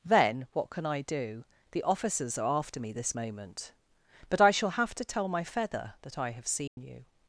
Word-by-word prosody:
"Then 130 - +5
what - - -2
can 175 -3 -6
I 150 -2 -1
do? 125 -5 -5 0.3
The - - -2
officers 185 - +1
are 145 - +2
after 150 -1 -4
me 110 -3 -6
this 120 +3 -2
moment." 105 -5 -8 0.6
"But 185 - +1
I 200 0 +11
shall 205 -2 +2
have 235 -2 0
to 250 - -4
tell 205 -4 -2
my 175 -2 -1
feather 205 - -4
that 135 0 -13
I 125 -3 -2
have 120 0 -13
seen 140 -3 -2
you." 60 +1 -16
140 Hz, 205 wpm, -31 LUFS, 120-190 Hz, 0.6 s, I